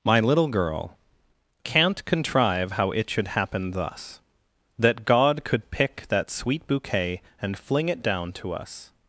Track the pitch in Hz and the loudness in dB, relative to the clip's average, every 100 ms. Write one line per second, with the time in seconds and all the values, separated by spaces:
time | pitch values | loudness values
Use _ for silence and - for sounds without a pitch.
0 | - 113 110 151 156 110 85 78 82 - | 4 4 4 2 2 0 0 -4 -8 -14
1 | _ _ _ _ _ _ - 156 175 196 | _ _ _ _ _ _ 0 2 2 0
2 | - 165 156 175 113 90 92 107 95 110 | -2 -2 2 2 4 2 -2 0 0 0
3 | 107 - 95 - 95 101 92 92 80 - | -2 -4 -2 -2 -2 -4 -4 -4 -6 -8
4 | - - _ _ _ _ _ - 113 113 | -18 -20 _ _ _ _ _ 2 2 2
5 | 107 120 143 147 - 120 - - 139 - | 4 6 6 2 -2 -2 -2 -2 -2 -2
6 | - 101 - - 120 156 - 139 - 98 | -2 -2 -2 -6 -4 -4 -2 -4 0 -2
7 | 87 90 _ _ 101 101 - 139 165 147 | -2 -4 _ _ -6 -6 -2 -2 0 -4
8 | 113 92 85 90 95 82 - - - _ | -2 -4 -6 -8 -8 -8 -10 -16 -20 _